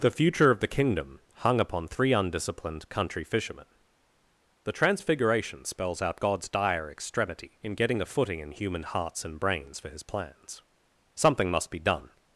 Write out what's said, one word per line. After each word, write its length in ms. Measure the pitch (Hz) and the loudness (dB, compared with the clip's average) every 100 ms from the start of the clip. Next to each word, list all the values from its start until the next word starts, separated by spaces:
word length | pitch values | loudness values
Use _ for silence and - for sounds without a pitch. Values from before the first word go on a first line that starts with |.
The 80 | 123 | 2
future 400 | - 160 - 147 | 4 2 6 6
of 120 | 110 | 6
the 120 | 107 | 0
kingdom 460 | 139 139 87 69 67 _ | 2 2 2 -2 -14 _
hung 260 | - 113 123 | -2 2 4
upon 260 | 101 87 82 | 2 -2 -4
three 240 | - 131 | 0 4
undisciplined 800 | 117 92 82 - 82 82 78 - | 4 2 0 -4 -6 -8 -8 -6
country 340 | - 87 90 | -4 -2 -4
fishermen. 440 | 78 113 - 69 - _ _ _ _ _ _ _ _ _ | -2 -2 -2 -12 -18 _ _ _ _ _ _ _ _ _
The 80 | - | -8
transfiguration 920 | - 165 202 - 151 113 113 - 71 | 2 2 2 0 2 4 2 -2 -10
spells 380 | - - 92 85 | -10 -4 -4 -2
out 220 | 90 - | -2 0
God's 260 | 104 98 | 0 0
dire 460 | - 101 101 87 76 | -2 0 0 0 -4
extremity 640 | - - - 98 82 - _ | -10 -6 -2 -2 -4 -14 _
in 100 | 110 | -8
getting 260 | 98 117 120 | -2 0 0
a 60 | |
footing 340 | 87 - 117 82 | 0 0 -2 -2
in 120 | 73 | -8
human 320 | 71 101 87 | -6 -4 -4
hearts 420 | 80 95 82 - | -4 -2 -2 -6
and 140 | 85 78 | -10 -2
brains 400 | 95 87 69 69 | 0 0 -4 -14
for 100 | - | -14
His 140 | 76 | -14
plans. 580 | - 104 80 - - - _ _ _ _ _ | -8 -6 -6 -12 -18 -18 _ _ _ _ _
Something 340 | - 156 135 92 | 4 4 4 2
must 220 | 82 - | 0 -2
be 80 | 87 | -2
done. 320 | 85 82 - _ _ | 0 0 -4 _ _